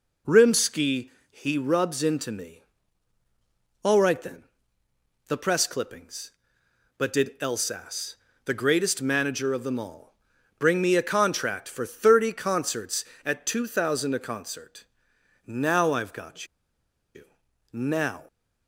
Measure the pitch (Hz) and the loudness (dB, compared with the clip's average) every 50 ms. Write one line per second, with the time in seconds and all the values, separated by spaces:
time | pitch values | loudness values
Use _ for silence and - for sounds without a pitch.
0 | _ _ _ _ _ 143 160 220 233 233 220 - - - - 156 147 139 135 127 | _ _ _ _ _ 6 8 8 8 8 6 2 0 0 0 0 0 0 0 -2
1 | 120 - _ _ _ _ _ - - 143 151 143 131 135 165 175 180 175 151 131 | -6 -10 _ _ _ _ _ -6 -4 -2 -2 -2 0 2 2 2 2 0 -2 -2
2 | 151 156 156 143 - 123 110 95 87 82 82 - _ _ _ _ _ _ _ _ | 0 0 0 -2 -4 -8 -8 -10 -12 -14 -18 -20 _ _ _ _ _ _ _ _
3 | _ _ _ _ _ _ _ _ _ _ _ _ _ _ _ _ - 196 214 202 | _ _ _ _ _ _ _ _ _ _ _ _ _ _ _ _ 2 4 6 6
4 | 190 185 165 - - - 90 - - _ _ _ _ _ _ _ _ _ _ _ | 6 4 2 0 -4 -14 -16 -16 -20 _ _ _ _ _ _ _ _ _ _ _
5 | _ _ _ _ _ - 151 147 - 190 180 165 - - - 135 113 - - 127 | _ _ _ _ _ -6 -6 -2 0 0 0 0 0 -2 -2 -6 -6 -6 -10 -20
6 | - - - - - - _ _ _ _ _ _ _ _ _ _ _ _ _ _ | -20 -18 -16 -16 -16 -16 _ _ _ _ _ _ _ _ _ _ _ _ _ _
7 | 139 127 - 139 135 139 - _ 139 135 120 113 - - 110 92 85 - - - | -4 0 2 0 0 0 -2 _ -4 -4 -2 -4 -4 -6 -6 -10 -12 -12 -10 -10
8 | - - - _ _ _ _ _ _ - 127 107 123 139 156 175 190 190 - - | -10 -10 -14 _ _ _ _ _ _ -6 -4 0 2 2 4 4 2 0 -2 -2
9 | 135 131 139 139 139 143 131 127 135 135 131 127 117 135 127 120 110 92 80 - | -2 0 0 0 0 -2 -4 -2 -2 -2 -2 -2 -4 -4 -4 -4 -6 -8 -12 -18
10 | - _ _ _ _ _ _ _ _ _ _ _ 147 160 175 180 180 180 180 175 | -20 _ _ _ _ _ _ _ _ _ _ _ 2 2 4 4 2 4 2 2
11 | 170 - 196 208 208 185 170 - - 117 101 92 - - - - 120 - - - | 2 0 2 2 2 2 0 -2 -4 -4 -6 -6 -10 -12 -8 -8 -8 -8 -8 2
12 | - 220 226 226 220 226 - - - 190 190 180 139 - - 117 98 - - - | 6 6 6 6 6 0 -4 -4 -4 -2 -2 0 -2 -2 -6 -6 -8 -6 -8 -8
13 | - - - - _ 147 147 - _ - - 233 240 226 - 196 170 156 151 131 | -8 -10 -20 -8 _ -4 -4 -4 _ -4 -4 -4 -4 -2 -2 -2 0 0 -2 -2
14 | 139 139 135 120 - - 117 104 90 - - 82 78 - _ - - _ _ _ | -2 -2 -4 -4 -4 -8 -10 -10 -10 -12 -14 -14 -16 -20 _ -20 -20 _ _ _
15 | _ _ _ _ _ _ _ _ _ - 113 123 139 156 170 175 175 160 143 123 | _ _ _ _ _ _ _ _ _ -10 -6 -4 -2 0 2 2 2 2 0 -2
16 | 113 95 - 113 87 82 - - - - _ _ _ _ _ _ _ _ _ _ | -4 -6 -10 -14 -16 -16 -16 -18 -18 -18 _ _ _ _ _ _ _ _ _ _
17 | _ _ _ - - _ _ _ _ _ _ _ _ _ - 117 123 139 156 160 | _ _ _ -20 -20 _ _ _ _ _ _ _ _ _ -8 -6 -4 -2 -2 -2
18 | 156 131 92 82 - - _ _ _ _ _ _ _ | -2 -4 -4 -10 -18 -20 _ _ _ _ _ _ _